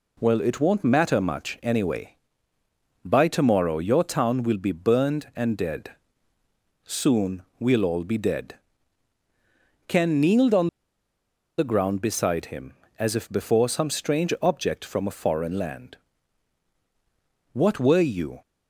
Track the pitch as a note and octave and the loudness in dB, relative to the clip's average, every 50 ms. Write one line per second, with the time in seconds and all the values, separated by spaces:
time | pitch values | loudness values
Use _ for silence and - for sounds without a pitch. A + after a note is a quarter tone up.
0 | _ _ _ _ A#2 A#2 A2+ A2+ - A#2+ A#2+ - C#3+ F3 G#3 G3+ - B2 A#2+ D3+ | _ _ _ _ 0 2 2 2 0 -2 0 0 0 0 0 2 2 2 2 2
1 | E3 - D3 G#2 F#2+ F2 D2 C#2 - - - - - A#2 A#2 A2+ G2+ E2+ C2 A1 | 2 2 0 0 0 -2 -4 -6 -8 -12 -14 -6 -4 -2 -2 0 0 -2 -4 -6
2 | G1+ - _ _ _ _ _ _ _ _ _ _ _ _ _ _ _ _ _ _ | -8 -14 _ _ _ _ _ _ _ _ _ _ _ _ _ _ _ _ _ _
3 | _ F2+ G2+ B2+ D#3 E3+ - - D3 B2 G#2 F#2+ F2+ E2 D#2+ D#2 E2+ F#2+ B2 E3 | _ 0 2 2 2 2 2 2 4 4 4 4 2 0 -2 -2 0 0 0 0
4 | E3+ - - D3+ B2 A#2 B2 C3 A#2+ A#2 A2 G2 F#2 G2+ E2+ E2 F2+ A2+ A#2 B2+ | 0 -2 -2 -2 0 0 0 0 0 -2 -2 0 -2 -4 -4 0 2 2 2 2
5 | C3+ C#3+ D3 D3+ C#3+ - _ A2+ A#2+ A#2 A2 G2+ F#2+ E2 D2+ - - - - _ | 2 -2 -4 -6 -8 -10 _ -4 -2 -2 -2 -2 -4 -4 -4 -8 -12 -16 -20 _
6 | _ _ _ _ _ _ _ _ _ _ _ _ _ _ _ _ _ - - - | _ _ _ _ _ _ _ _ _ _ _ _ _ _ _ _ _ -12 -10 -2
7 | - D#3 B2 A2 G2 F#2 F#2+ F2+ - _ _ _ A#2 B2 C3 A2+ G2 F2 E2+ F2 | 2 2 2 2 0 -2 -6 -10 -14 _ _ _ 0 2 2 2 2 0 0 -2
8 | E2+ F2+ A2+ A2 G2+ G2+ E2 C2 B1+ - - _ _ _ _ _ _ _ _ _ | -2 -4 -4 -2 0 -2 -2 -2 -8 -12 -20 _ _ _ _ _ _ _ _ _
9 | _ _ _ _ _ _ _ _ _ _ _ _ _ _ _ _ _ - - F3+ | _ _ _ _ _ _ _ _ _ _ _ _ _ _ _ _ _ 0 0 2
10 | E3+ E3+ D#3 C#3+ D3 E3+ G#3 A#3+ C4 B3 G#3 F#3 E3+ E3+ _ _ _ _ _ _ | 2 2 2 2 4 4 4 4 4 4 4 2 2 0 _ _ _ _ _ _
11 | _ _ _ _ _ _ _ _ _ _ _ - D#3 B2 A2+ G2+ F#2 F#2+ G2 F#2+ | _ _ _ _ _ _ _ _ _ _ _ -4 -2 0 2 2 2 2 -2 -2
12 | - A2 - - - F#2 F2 E2 - - - C2+ C2 C2 _ _ _ _ _ - | -2 -4 -2 -2 -2 -2 -2 -2 -6 -8 -14 -14 -14 -16 _ _ _ _ _ -4
13 | A2+ A2+ G#2 A2+ - - G2 G#2 - - A#2 A2 A#2+ B2 - - D#3 D3 - - | -4 -2 -2 -4 -6 -4 -6 -6 0 2 2 2 2 2 0 -4 -4 -4 -4 -4
14 | - - D3 D3+ F3 E3 D3+ - - E3+ E3 - - F#2 D#2+ _ - - - G2 | -2 -2 -2 0 0 -2 -4 0 0 0 0 0 -4 -4 -4 _ -10 -6 -6 -4
15 | F#2+ G2+ - - - F2+ D#2+ D#2 E2 E2 F2+ G2 F#2 D#2 C2+ B1+ B1 B1+ - _ | -4 -4 -8 -4 -2 -2 -2 -2 -4 -4 -4 -4 -6 -6 -8 -12 -16 -20 -20 _
16 | _ _ _ _ _ _ _ _ _ _ _ _ _ _ _ _ _ _ _ _ | _ _ _ _ _ _ _ _ _ _ _ _ _ _ _ _ _ _ _ _
17 | _ _ _ _ _ _ _ _ _ _ _ A#2 D#3+ G#3 G#3+ - B2+ C3 D#3+ F#3 | _ _ _ _ _ _ _ _ _ _ _ 0 0 0 0 2 2 4 4 4
18 | F3 C#3+ G#2 F2 D#2+ C#2 B1+ - _ _ _ _ _ | 2 0 -2 -4 -6 -6 -8 -14 _ _ _ _ _